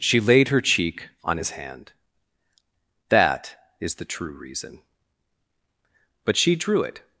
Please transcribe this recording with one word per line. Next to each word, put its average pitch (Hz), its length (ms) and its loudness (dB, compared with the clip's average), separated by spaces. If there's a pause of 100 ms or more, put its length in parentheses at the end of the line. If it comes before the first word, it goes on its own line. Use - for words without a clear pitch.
She - 180 2
laid 123 280 6
her 131 140 2
cheek - 480 -2 (140)
on 82 140 -2
his 80 140 -6
hand. 67 400 -16 (1160)
"That 87 460 2 (240)
is - 160 -6
the - 100 -14
true - 260 -10
reason." 67 500 -14 (1400)
But 104 100 0
she 175 200 2
drew 175 260 -2
it - 220 -8 (160)